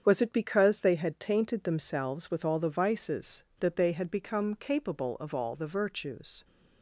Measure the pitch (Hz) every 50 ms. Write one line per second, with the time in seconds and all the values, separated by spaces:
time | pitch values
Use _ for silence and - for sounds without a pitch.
0 | _ 202 196 - 240 220 - 233 214 - - 214 196 202 208 - - 190 175 156
1 | 175 165 151 _ - - 208 214 226 - 240 202 _ 175 165 156 - - - 139
2 | 135 131 139 170 - - 170 165 - 160 160 160 165 160 147 175 180 208 226 -
3 | - - 151 107 - - - - _ _ _ _ - 175 - - 180 175 170 160
4 | 185 170 - 202 - - 226 208 208 208 208 _ - - 285 294 - - 160 -
5 | 135 123 - - 147 147 - 131 120 117 127 143 156 151 170 196 208 190 - -
6 | - 147 113 - - - - - _ _ _ _ _ _ _ _